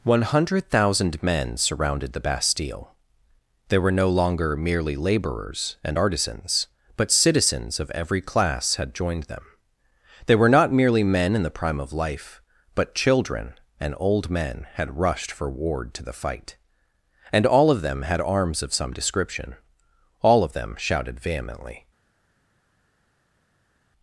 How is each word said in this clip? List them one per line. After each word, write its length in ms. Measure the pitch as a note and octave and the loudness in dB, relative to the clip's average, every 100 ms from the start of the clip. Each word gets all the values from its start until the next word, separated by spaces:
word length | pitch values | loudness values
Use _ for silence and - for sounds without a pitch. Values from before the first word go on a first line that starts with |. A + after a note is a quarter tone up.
One 200 | A#2+ A#2 | 4 2
hundred 480 | A2+ D3+ E3+ F#3+ - | 4 2 2 -2 0
thousand 500 | A2+ G2+ G2 F#2+ D2+ | 2 4 2 0 0
men 360 | F#2 E2 B1 A#1 | 0 0 -2 -2
surrounded 560 | - D2+ D2 C#2+ C2+ | -2 0 -2 -2 -6
the 60 | C#2+ | -6
Bastille. 760 | C2+ C2+ - - C#2 G1+ - _ _ _ _ _ _ _ _ | -4 -2 -2 -2 -4 -8 -16 _ _ _ _ _ _ _ _
They 80 | G2 | 2
were 140 | F#2 | 4
no 180 | F#2+ F#2+ | 2 2
longer 480 | F2+ F2 E2+ D#2+ D2 | 4 2 0 -2 -2
merely 380 | E2 E2+ D#2 | 0 0 -2
laborers 800 | C#2 F2 G#2+ E2+ A1+ G1+ - - - | -2 0 0 0 -6 -8 -8 -8 -8
and 160 | - D2+ | -4 0
artisans, 720 | G2+ D#2+ - G#1+ F#2 - - _ _ - | 0 0 -4 -8 -4 -4 -4 _ _ -4
but 140 | G#2+ | 0
citizens 720 | - E3 D#3 - C2 A#1 - | 4 4 4 2 -2 -6 -8
of 100 | D2+ | -6
every 300 | - E2 F#2+ | -6 -2 -4
class 560 | - A#2+ F#2 C2 - - | 0 0 0 0 -4 -4
had 180 | C#2+ | -6
joined 300 | - F2 E2+ | -4 -2 -2
them. 180 | D#2 - - _ _ _ _ _ _ - - | -6 -12 -14 _ _ _ _ _ _ -10 2
They 100 | A2 | 6
were 120 | A#2 | 8
not 240 | C#3 D#3+ | 6 6
merely 300 | C3 B2+ A#2 | 4 4 4
men 320 | G2 F#2+ F2+ | 4 4 2
in 80 | A2 | 2
the 80 | D#2+ | -2
prime 300 | - E2 D2 | -2 -4 -2
of 120 | C#2 | -4
life, 480 | D#2 D#2+ C#2 - - _ _ _ - | -4 -4 -6 -12 -20 _ _ _ -2
but 180 | F2+ | -2
children 600 | - C3 C3 G#2 A1+ A1 - _ _ | 0 2 2 2 -6 -8 -16 _ _
and 140 | D2+ - | -6 -2
old 340 | F#2+ G#2 E2 | 0 0 0
men 360 | F2 D2 A#1 - | -2 -2 -6 -10
had 240 | - D#2 C2+ | -8 -6 0
rushed 340 | F2+ C#2+ - | 0 0 -8
for 180 | - C#2+ | -8 -8
ward 440 | C2 D#2+ C#2 A#1 | -4 -4 -4 -6
to 100 | - | -10
the 80 | A#1 | -12
fight. 460 | - D2 - - - _ _ _ _ _ _ - | -8 -8 -8 -14 -20 _ _ _ _ _ _ -2
And 140 | G#2+ A2 | 2 4
all 240 | C3 D#3 | 6 4
of 120 | B2 | 2
them 200 | D2 C2+ | 0 -4
had 180 | C#2 E2 | -2 -2
arms 420 | E2+ G2 F2 D#2 | 0 0 0 -2
of 120 | C#2 | -4
some 180 | - C2+ | -4 -4
description, 640 | - - G2 F2 - - C2 _ _ _ _ _ _ | -4 -4 -2 -4 -6 -12 -16 _ _ _ _ _ _
all 220 | G#2+ A#2+ | 4 4
of 120 | E2 | 4
them 220 | C2+ G#1+ - | -4 -8 -8
shouted 420 | - E2 B1 A#1+ | -2 -2 -4 -8
vehemently. 640 | F2 D2+ A1+ - A#1+ - _ _ _ _ _ _ _ _ _ _ _ _ _ _ _ _ _ _ _ _ _ _ | -6 -6 -6 -12 -14 -16 _ _ _ _ _ _ _ _ _ _ _ _ _ _ _ _ _ _ _ _ _ _